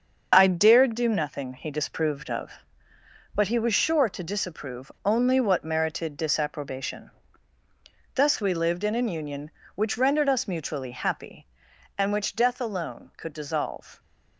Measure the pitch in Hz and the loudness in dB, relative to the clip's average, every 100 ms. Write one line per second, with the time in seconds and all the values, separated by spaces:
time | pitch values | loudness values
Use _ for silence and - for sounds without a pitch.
0 | _ _ _ 185 190 175 208 233 262 226 | _ _ _ 6 6 6 6 8 6 2
1 | 233 202 147 - 131 131 156 147 - - | 0 0 -2 -4 -8 -6 -6 -4 -6 0
2 | 156 139 139 117 - - _ _ _ - | 0 0 -4 -6 -6 -16 _ _ _ -20
3 | - - _ - 196 233 226 208 - 320 | -20 -20 _ -2 0 2 0 0 2 2
4 | 226 - 165 202 180 - 139 123 - - | 2 0 -6 -4 -6 -8 -8 -8 -12 -4
5 | 196 226 247 262 226 185 160 160 160 - | 0 2 4 2 4 0 2 0 0 -2
6 | 165 143 156 - 147 - 143 131 - - | -6 -2 -2 -2 -2 -4 -6 -6 -8 -10
7 | - _ _ _ _ _ _ _ - _ | -16 _ _ _ _ _ _ _ -20 _
8 | _ - 285 - 202 170 165 175 208 226 | _ 2 2 2 0 2 0 0 0 0
9 | 240 165 147 143 151 _ - - 214 226 | 0 -2 -4 -6 -8 _ -16 -4 -2 0
10 | 262 294 277 254 - 170 - 147 131 123 | 2 2 2 0 -2 -4 -4 -6 -6 -4
11 | 196 - - 147 - _ _ - - - | -4 -4 -10 -16 -20 _ _ -20 -14 -2
12 | 202 208 208 - 247 - 233 190 151 117 | 0 0 -4 0 0 2 -4 -2 -4 -8
13 | - - 165 151 143 156 131 57 - - | -16 -12 -10 -8 -4 -2 -2 -6 -14 -20
14 | _ _ _ | _ _ _